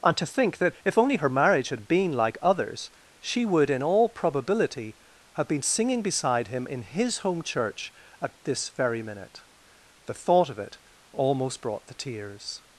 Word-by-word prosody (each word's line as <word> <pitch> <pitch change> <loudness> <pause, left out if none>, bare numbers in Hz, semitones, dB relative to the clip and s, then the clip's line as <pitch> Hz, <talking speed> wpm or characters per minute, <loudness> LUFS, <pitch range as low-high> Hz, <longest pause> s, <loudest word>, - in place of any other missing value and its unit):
And - - +5
to - - +1
think 240 - 0
that 180 -2 +2
if 190 - +1
only 245 +3 +5
her 140 -8 +1
marriage 130 -1 +4
had 105 - -8
been 180 0 +3
like 115 -3 0
others, 190 +2 0 0.3
she 245 -1 -1
would 160 -9 +3
in 135 -2 0
all 205 +10 +5
probability 145 - -2 0.4
have - - -2
been 150 -3 -1
singing 235 - +2
beside 130 - +1
him 125 -1 -6
in 135 -4 -7
his 220 - -1
home 180 -4 -2
church - - -4 0.3
at - - -4
this - - -2
very 120 -3 -1
minute! 105 -4 -14 0.7
The - - -7
thought 175 -3 +4
of 125 - -12
it 100 - -10 0.3
almost 135 -1 -1
brought - - -7
the 130 - -18
tears. 105 -7 -9
145 Hz, 180 wpm, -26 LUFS, 125-190 Hz, 0.7 s, And